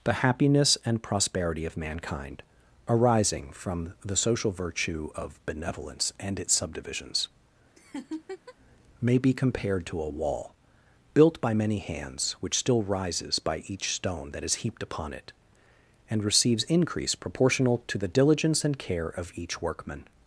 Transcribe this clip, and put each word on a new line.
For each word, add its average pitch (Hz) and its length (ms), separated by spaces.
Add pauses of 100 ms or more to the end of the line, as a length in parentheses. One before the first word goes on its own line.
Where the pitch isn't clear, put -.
The - 180
happiness 143 600
and 113 200
prosperity 85 600
of 82 140
mankind, 78 640 (480)
arising 113 640
from 87 400 (100)
the 98 120
social 117 340
virtue 85 680
of 73 300
benevolence 76 760
and 98 200
its - 160
subdivisions, - 720 (1700)
may 120 200
be 131 120
compared 98 540
to 82 160
a 78 80
wall, 71 460 (580)
built 156 260
by 113 140
many 107 240
hands, 71 600
which - 180
still 117 240
rises 95 560
by 80 300
each - 240
stone 82 400
that 73 140
is - 180
heaped - 180
upon 73 300
it, - 220 (760)
and 107 140
receives 113 400
increase - 520
proportional 123 720
to - 100
the 98 100
diligence 147 560
and 147 140
care 85 300
of 87 280
each 87 240
workman. 78 480 (180)